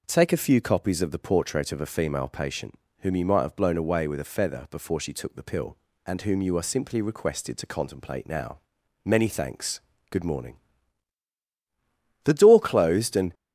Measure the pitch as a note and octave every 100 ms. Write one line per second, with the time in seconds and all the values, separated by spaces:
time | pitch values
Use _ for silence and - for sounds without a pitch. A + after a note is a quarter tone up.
0 | - - E3+ E3+ - B2 - G2 G#2 E2+
1 | E2+ C#2 - F#2 - D#2 C#2+ C#2+ D2+ -
2 | D#2 C#2+ C2+ - C#2 - G1+ _ _ _
3 | F#2+ F#2 F2+ G2+ C#2+ - F#2+ E2+ D#2+ E2+
4 | D#2 C#2+ D2 - F#2+ B1+ C#2 D2+ - D#2+
5 | - C#2+ - - - E2+ A1+ - _ _
6 | - F#2 G#2 G2 F#2 F2 E2+ C3 B2+ A#2
7 | G#2 - - C#2+ - - - - C#2+ C2+
8 | - C2 - D#2 A#1+ - _ _ _ _
9 | F#2+ A2 A2 - C#2 - - - _ _
10 | _ F#2+ E2+ C#2+ A#1+ - _ _ _ _
11 | _ _ _ _ _ _ _ _ _ _
12 | _ _ - D3+ G#3 A3+ - A2+ E2 F#2
13 | A#2 G2+ F#2 - _